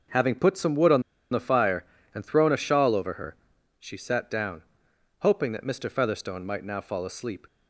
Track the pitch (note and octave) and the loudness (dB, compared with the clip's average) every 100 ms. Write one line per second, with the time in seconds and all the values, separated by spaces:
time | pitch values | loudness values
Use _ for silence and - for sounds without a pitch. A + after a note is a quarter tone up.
0 | _ B2+ B2+ A#2+ F#3 - E3 C#3+ E3 C#3+ | _ 0 0 2 2 2 -2 4 6 4
1 | - _ _ A#2 - B2+ G#2 F2+ - _ | 2 _ _ -4 2 2 2 0 -6 _
2 | _ A2 - D3+ D#3 C#3 - C#3+ C3+ G#2 | _ -12 0 2 4 2 2 2 4 2
3 | F2+ - D2+ _ _ _ _ _ - G2 | -2 -8 -12 _ _ _ _ _ -16 -16
4 | - B2 - A2 G#2 E2 _ _ _ _ | -4 -4 -2 -4 -4 -8 _ _ _ _
5 | _ _ G3 G3+ C3 A2 C3 B2 A#2 - | _ _ 0 2 -2 -4 -6 -6 -6 -2
6 | A#2+ G#2 - F#2 F#2 G2+ G2 G2+ - F#2+ | 0 -2 -6 -8 -6 -8 -6 -8 -6 -6
7 | F#2 - A#2+ F#2+ - _ | -6 -8 -10 -10 -16 _